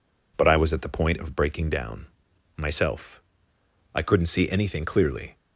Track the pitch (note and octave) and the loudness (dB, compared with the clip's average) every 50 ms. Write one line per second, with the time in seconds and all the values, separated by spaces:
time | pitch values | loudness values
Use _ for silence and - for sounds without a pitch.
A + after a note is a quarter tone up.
0 | _ _ _ _ _ _ _ - D2+ D#2+ D#2+ D#2 D#2+ D2+ D#2+ D2+ - D2 - - | _ _ _ _ _ _ _ 4 4 6 6 6 4 2 0 -2 -4 -8 -2 0
1 | E2 E2 E2 - - - - - D2+ D2+ - - E2 D#2 D2+ C#2+ A#1+ A1+ A1 - | 0 0 0 -2 -6 -6 -2 -2 -2 -2 -2 -4 -4 -2 -2 -4 -6 -8 -12 -14
2 | F2 - _ _ _ _ _ _ _ _ _ - D2+ D2+ D2 - - D2+ - - | -16 -20 _ _ _ _ _ _ _ _ _ -6 -4 -2 0 0 0 0 -2 -6
3 | - - - - _ _ _ _ _ _ _ _ _ _ _ _ _ _ - - | -12 -20 -20 -20 _ _ _ _ _ _ _ _ _ _ _ _ _ _ -6 -6
4 | D#2+ - A2 F2+ E2+ E2 - F#2+ F2 - F#2+ F#2+ G#2+ G2 - E2 D#2 - - G#2 | 2 2 2 4 4 2 2 2 2 0 0 -2 -2 -2 -4 -6 -8 0 2 2
5 | F2 C#2+ A1+ G#1+ - - _ _ _ _ _ | 2 2 0 -6 -12 -14 _ _ _ _ _